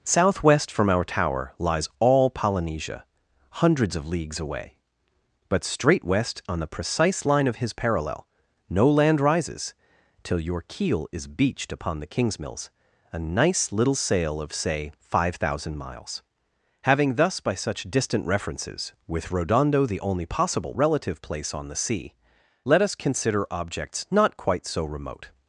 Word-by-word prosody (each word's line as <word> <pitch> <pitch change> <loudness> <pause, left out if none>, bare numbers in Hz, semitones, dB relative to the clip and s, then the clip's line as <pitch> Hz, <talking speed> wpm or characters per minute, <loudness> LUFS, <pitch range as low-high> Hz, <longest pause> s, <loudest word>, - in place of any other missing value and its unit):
Southwest 165 -5 +5
from 105 -2 +2
our 90 -1 +4
tower 65 -4 -2
lies 80 -2 0
all 130 0 +6
Polynesia, 85 -9 -3 0.5
hundreds 135 - +3
of 80 -3 -6
leagues 80 -2 -5
away; 75 -2 -8 0.7
but - - 0
straight - - +3
west, 100 +7 -1
on 85 -2 -3
the 80 -1 -7
precise 160 - +1
line 145 -1 +4
of 120 -3 -1
his 120 -3 -3
parallel, 105 -9 -2 0.4
no 100 +11 +4
land 150 0 +5
rises 150 +2 +1 0.5
till 90 - -1
your 85 +1 -5
keel - - -2
is 70 - -8
beached 115 - -1
upon 75 - -6
the 75 - -10
Kingsmills, 95 - -3 0.4
a 80 - -6
nice 95 - +2
little 115 +7 +2
sail 80 - 0
of, 75 - -9
say 75 -1 -3
five 85 0 0
thousand 75 0 -3
miles. 65 -3 -10 0.6
Having 135 +1 +4
thus 165 +8 +2
by - - -2
such 95 - -5
distant - - 0
references, - - -4
with 80 +3 -6
Rodondo 140 - +3
the 95 -8 -4
only 95 -3 -3
possible - - -1
relative 135 - 0
place 75 0 -6
on 70 -2 -8
the 75 - -3
sea, - - -3 0.5
let 155 +8 +6
us 205 -2 +2
consider 115 -7 0
objects 85 -1 -6
not 210 +2 +4
quite 90 -2 -2
so 80 - -3
remote. 70 -4 -10
95 Hz, 155 wpm, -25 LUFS, -, 0.7 s, all